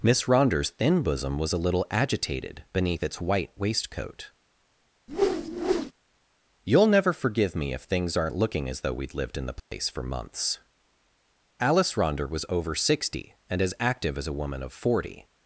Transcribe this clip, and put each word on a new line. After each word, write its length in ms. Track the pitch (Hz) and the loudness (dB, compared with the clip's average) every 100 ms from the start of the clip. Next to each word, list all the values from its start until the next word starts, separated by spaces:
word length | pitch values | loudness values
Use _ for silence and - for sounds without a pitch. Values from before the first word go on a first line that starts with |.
Miss 200 | 113 127 | 4 2
Ronder's 480 | - 127 135 78 71 | 4 4 6 2 -2
thin 320 | _ 123 175 | _ 2 4
bosom 340 | 98 67 67 71 | 2 0 -2 0
was 160 | 78 | 0
a 60 | 87 | 2
little 260 | 87 90 - | 2 2 0
agitated 720 | 104 135 107 - 67 - - - | 0 0 0 -2 -4 -6 -12 -4
beneath 320 | 95 90 85 | 0 0 0
its 160 | - - | -4 -2
white 320 | 87 98 - - | 0 0 -2 -4
waistcoat. 720 | 101 117 - - - - - _ _ _ _ _ _ _ - 320 392 - - 339 370 - - _ _ _ _ _ _ _ | -2 -2 -4 -8 -8 -10 -18 _ _ _ _ _ _ _ -12 0 0 0 -6 -4 0 0 -2 _ _ _ _ _ _ _
"You'll 240 | - 139 220 | 2 4 6
never 260 | 202 190 | 6 2
forgive 420 | 165 123 107 98 87 | 0 -2 2 0 0
me 160 | 71 | -4
if 120 | 64 | -4
things 300 | - 92 87 87 | -2 -2 0 0
aren't 180 | 80 92 | -2 0
looking 320 | 110 82 65 | 0 0 -4
as 140 | 65 | -4
though 100 | 71 | -4
we'd 220 | 62 67 | -4 -6
lived 240 | 73 65 76 | -4 -4 -4
in 80 | 64 | -6
the 80 | |
place 340 | - _ 52 - | -8 _ -6 -6
for 140 | - | -6
months." 580 | 64 64 50 - - - _ _ _ _ _ _ _ _ _ _ | -6 -6 -8 -6 -6 -6 _ _ _ _ _ _ _ _ _ _
Alice 340 | 123 175 180 | 2 4 2
Ronder 340 | - 82 71 69 | 2 2 2 -2
was 160 | 78 - | -4 -2
over 240 | 90 80 | -2 -2
sixty 600 | 78 - 151 - 76 - _ _ | -2 0 0 -2 -6 -10 _ _
and 140 | 90 | 0
as 120 | 95 - | 0 0
active 380 | 120 127 80 69 | -2 0 -4 -4
as 100 | 69 | -4
a 100 | 71 | -4
woman 240 | 73 67 | -4 -6
of 100 | 67 | -10
forty. 560 | - 117 110 - - - _ | -4 0 0 -2 -12 -20 _